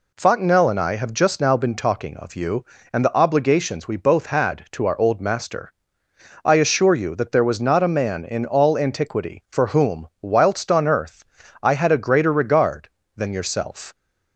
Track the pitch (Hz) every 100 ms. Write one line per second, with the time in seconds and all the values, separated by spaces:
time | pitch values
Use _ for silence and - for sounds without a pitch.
0 | _ _ 180 220 185 180 156 101 85 107
1 | 120 113 165 - 139 131 123 110 120 98
2 | 82 - - 90 85 113 - - _ 123
3 | 123 131 160 151 131 160 - 85 - 107
4 | 135 165 - 147 107 73 - - 101 -
5 | 113 104 98 117 - - - _ _ _
6 | _ _ - - - 156 151 - 190 156
7 | 90 87 117 127 120 107 123 165 180 160
8 | 120 87 82 117 117 139 147 143 139 127
9 | 151 110 87 - _ - 123 151 131 82
10 | 80 _ 101 107 175 196 - 170 151 131
11 | 80 _ _ _ - - 123 139 165 151
12 | 113 139 160 151 120 156 110 73 - _
13 | _ - 101 95 87 104 - - - _
14 | _ _ _